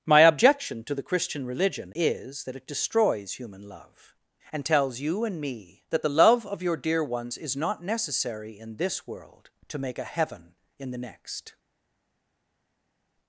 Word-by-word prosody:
My 150 Hz, -1 st, +9 dB
objection 225 Hz, -, +6 dB
to 145 Hz, -, -3 dB
the 140 Hz, -, -5 dB
Christian 160 Hz, -6 st, -2 dB
religion 155 Hz, +11 st, -2 dB
is 145 Hz, -4 st, -2 dB
that 130 Hz, -, -8 dB
it 135 Hz, -, -13 dB
destroys 145 Hz, -, +1 dB
human 100 Hz, -5 st, -12 dB
love, -, -, -19 dB, 0.4 s
and 150 Hz, -2 st, -5 dB
tells 140 Hz, -5 st, +2 dB
you 165 Hz, +10 st, -2 dB
and 200 Hz, -8 st, -3 dB
me 120 Hz, -, -8 dB
that 160 Hz, -, +1 dB
the -, -, 0 dB
love 215 Hz, +10 st, +7 dB
of 200 Hz, -2 st, -7 dB
your 170 Hz, -2 st, 0 dB
dear 160 Hz, 0 st, 0 dB
ones 120 Hz, -3 st, -5 dB
is 140 Hz, -4 st, -3 dB
not 175 Hz, +5 st, -3 dB
necessary 125 Hz, -, -2 dB
in 110 Hz, 0 st, -13 dB
this 185 Hz, +1 st, -2 dB
world -, -, -14 dB, 0.2 s
to -, -, -6 dB
make 130 Hz, -2 st, -6 dB
a -, -, -4 dB
heaven 90 Hz, -, -4 dB, 0.2 s
in 135 Hz, -2 st, -8 dB
the 125 Hz, -, -7 dB
next. 125 Hz, -3 st, -10 dB
145 Hz, 165 wpm, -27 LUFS, 125-170 Hz, 0.4 s, My